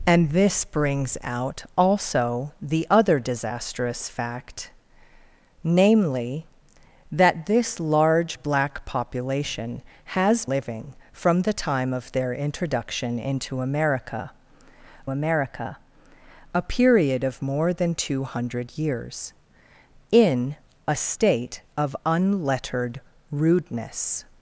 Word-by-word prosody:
And 170 -3 +6
this 185 +2 +4
brings 140 -3 -1
out 125 +2 -5
also 145 -9 +2
the 160 +3 -1
other 200 -7 +6
disastrous 120 0 -4
fact, 120 +1 -8 0.9
namely, 165 - +3 0.6
that 175 -3 +4
this 230 0 +1
large 160 +1 +3
black 140 -1 -1
population 125 -1 -4 0.2
has 210 +5 +2
living 130 -1 -4 0.2
from 180 +1 +2
the 215 - +1
time 130 -8 -2
of 125 -1 -6
their 130 -1 -1
introduction 130 -4 -3
into 135 +1 -4
America 140 0 -2 0.8
America, 145 -1 -2 0.8
a 175 - +2
period 200 - +4
of 130 0 -3
more 150 +6 0
than 170 -1 -1
two 135 -3 -2
hundred 120 +2 -6
years, 145 -7 -4 0.8
in 150 - +5 0.3
a 150 - +2
state 135 - 0 0.2
of 145 -2 -1
unlettered 135 -8 0 0.3
rudeness. 150 -6 0
145 Hz, 100 wpm, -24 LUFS, 125-170 Hz, 0.9 s, And